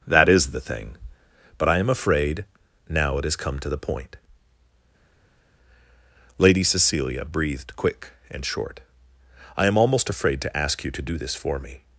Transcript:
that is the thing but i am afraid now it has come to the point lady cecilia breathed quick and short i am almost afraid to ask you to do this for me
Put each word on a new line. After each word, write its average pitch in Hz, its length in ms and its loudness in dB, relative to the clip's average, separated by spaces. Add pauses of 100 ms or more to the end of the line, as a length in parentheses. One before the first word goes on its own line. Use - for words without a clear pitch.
that 80 220 6
is 87 240 4
the - 80 -6
thing 53 380 -10 (600)
but 78 120 2
i 85 80 4
am 101 120 0
afraid 78 560 0 (440)
now 73 280 0
it 73 60 -4
has 76 120 -2
come 69 240 -6
to 69 100 -6
the 67 80 -4
point - 400 -8 (2250)
lady 92 260 6
cecilia 67 600 0
breathed 76 540 -4
quick - 340 -2 (180)
and 69 160 -10
short - 360 -6 (760)
i 98 120 2
am 104 100 4
almost 123 320 4
afraid 71 320 0
to - 160 -6
ask 73 260 -4
you 67 80 -4
to - 100 -8
do 80 160 -6
this 64 180 -8
for 71 240 -6
me 64 260 -16 (140)